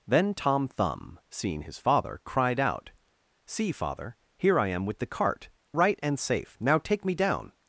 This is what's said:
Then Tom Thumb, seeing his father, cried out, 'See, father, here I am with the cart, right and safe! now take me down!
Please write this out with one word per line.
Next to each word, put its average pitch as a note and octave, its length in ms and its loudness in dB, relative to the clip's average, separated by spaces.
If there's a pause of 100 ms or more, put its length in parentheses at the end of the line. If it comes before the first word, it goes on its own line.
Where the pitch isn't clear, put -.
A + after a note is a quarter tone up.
Then F#3 260 4
Tom C#3 340 0
Thumb, D#2 520 -4 (100)
seeing D#2+ 320 -4
his D#2+ 160 -12
father, B2 460 0
cried B2+ 360 0
out, B2 320 -2 (540)
'See, G#3+ 260 -2
father, - 460 -6 (200)
here F3+ 220 4
I G#2 80 2
am F#2 180 0
with G#2 140 -4
the B2 60 -2
cart, - 440 -2 (240)
right F3 280 2
and C#3+ 160 0
safe! - 420 -2
now C#3+ 180 4
take G#3 260 -2
me F#3+ 100 0
down! D#3+ 380 -2 (160)